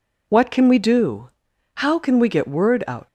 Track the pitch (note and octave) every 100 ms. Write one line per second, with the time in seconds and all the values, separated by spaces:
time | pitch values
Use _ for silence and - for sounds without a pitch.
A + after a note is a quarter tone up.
0 | _ _ _ G#3+ B3+ - B3+ B3+ G#3+ A#3+
1 | F#3 G2+ B2 _ _ _ _ - C#4+ D#4+
2 | D4+ B3 A#3 E3+ C3 C#3+ G#3 A#3+ - A#2+
3 | -